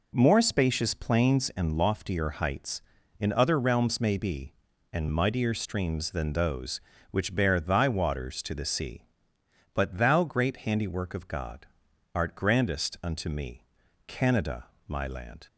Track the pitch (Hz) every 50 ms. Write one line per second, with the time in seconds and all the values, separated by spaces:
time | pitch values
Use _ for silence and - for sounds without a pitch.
0 | _ _ - 120 120 147 196 226 226 - - - 131 131 - - 117 110 - -
1 | - - 120 113 120 131 135 135 - - - - 87 80 78 78 85 104 107 -
2 | - - 95 82 78 76 71 - 82 73 67 - - - - - - _ _ _
3 | _ _ _ - 107 107 - 117 127 147 165 143 120 127 123 120 120 117 - -
4 | 120 107 101 95 104 101 78 69 67 67 _ _ _ _ _ _ _ _ - 85
5 | 78 78 76 80 87 107 117 127 123 117 113 - - - - 104 92 85 80 78
6 | 80 - - 87 78 76 73 82 87 82 69 64 64 64 - - - _ - -
7 | - _ - 98 92 - 92 95 101 95 92 87 78 92 95 107 131 139 113 95
8 | 87 76 69 64 64 64 - - - - 80 69 71 - - - 80 64 58 -
9 | - _ _ _ _ _ _ _ _ _ _ _ _ _ _ - 98 87 95 90
10 | 117 127 147 170 180 151 - 123 123 135 123 - - 110 107 107 107 95 85 92
11 | 90 87 - 95 - - - 71 64 60 57 - - - _ _ _ _ _ _
12 | _ _ _ 90 85 87 - - 95 101 113 127 127 95 78 73 - - - -
13 | - 87 80 - - 87 76 73 71 62 60 - _ _ _ _ _ _ _ _
14 | _ - - - 131 127 127 107 76 76 62 60 - _ _ _ _ - 71 71
15 | 69 67 65 65 60 62 - - - - _